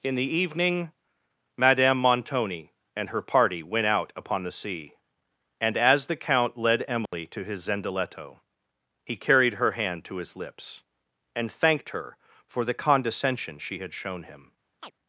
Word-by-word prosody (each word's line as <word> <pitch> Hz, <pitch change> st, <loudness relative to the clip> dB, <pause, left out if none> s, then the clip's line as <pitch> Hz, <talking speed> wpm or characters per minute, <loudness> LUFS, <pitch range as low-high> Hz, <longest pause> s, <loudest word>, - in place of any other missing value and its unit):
In 135 Hz, -1 st, -1 dB
the 130 Hz, +5 st, -1 dB
evening, 175 Hz, 0 st, +1 dB, 0.7 s
Madame 130 Hz, +1 st, +6 dB
Montoni 125 Hz, -, +1 dB, 0.2 s
and -, -, -4 dB
her -, -, -3 dB
party 90 Hz, -2 st, +3 dB
went 110 Hz, +7 st, -1 dB
out 105 Hz, 0 st, +1 dB
upon 95 Hz, -, -4 dB
the 90 Hz, -1 st, -6 dB
sea, 90 Hz, -5 st, -8 dB, 0.6 s
and 110 Hz, -1 st, +1 dB
as 135 Hz, +3 st, +5 dB
the 170 Hz, -, -1 dB
Count 125 Hz, -5 st, +1 dB
led 115 Hz, 0 st, +3 dB
Emily 105 Hz, -, -4 dB
to 85 Hz, -, -9 dB
his 100 Hz, -2 st, -7 dB
zendaletto, 95 Hz, -2 st, -5 dB, 0.6 s
he -, -, -6 dB
carried 130 Hz, -2 st, +5 dB
her -, -, +2 dB
hand 90 Hz, -7 st, -3 dB
to 95 Hz, -, -9 dB
his 90 Hz, -, -9 dB
lips, -, -, -12 dB, 0.5 s
and 115 Hz, -1 st, -3 dB
thanked 160 Hz, -4 st, +2 dB
her -, -, -9 dB, 0.3 s
for 120 Hz, -1 st, -3 dB
the 125 Hz, -, -1 dB
condescension 130 Hz, -, 0 dB
she -, -, -7 dB
had -, -, -10 dB
shown 90 Hz, -3 st, -7 dB
him. -, -, -21 dB
120 Hz, 155 wpm, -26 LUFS, 95-130 Hz, 0.7 s, Madame